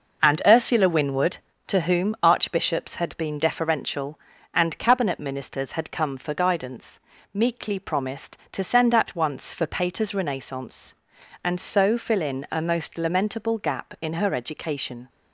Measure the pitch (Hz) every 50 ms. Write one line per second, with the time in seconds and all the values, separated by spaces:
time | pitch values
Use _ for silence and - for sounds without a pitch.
0 | _ _ _ _ - 151 147 151 - 196 220 247 233 - 247 220 196 180 165 156
1 | 143 139 135 135 143 180 - - _ _ _ _ _ - - 185 151 165 180 175
2 | 185 208 214 _ - 170 175 - - - - 160 - - 170 151 - - - -
3 | 175 156 - - 165 151 151 147 147 160 - - 160 156 160 143 - - - 147
4 | 139 143 156 _ _ - - - - _ - 175 165 165 - _ - 233 254 247
5 | 240 196 - - 147 139 135 139 135 - - 135 135 - - 165 156 - - -
6 | 160 143 135 131 - - 151 - 180 185 180 156 135 127 131 113 - - - -
7 | _ _ - - - _ _ 196 220 254 254 _ - 220 208 185 _ - 165 143
8 | 131 131 135 143 - - - _ - _ - - 190 - - 240 247 240 233 226
9 | - - - 170 160 147 143 123 - - - - 165 - - - 180 180 - -
10 | 220 202 - 196 180 151 135 135 - - 135 131 127 - - - - - - _
11 | _ _ _ - - - - - - 175 180 175 - - - 202 190 202 233 233
12 | - - 226 196 160 143 131 131 - - - 160 160 170 170 170 151 - - -
13 | 165 165 175 185 208 214 - 220 _ 226 226 208 - 151 131 123 - _ - _
14 | - 156 165 165 208 196 156 127 120 - 151 - - 165 147 139 - - 123 120
15 | 123 - _ _ _ _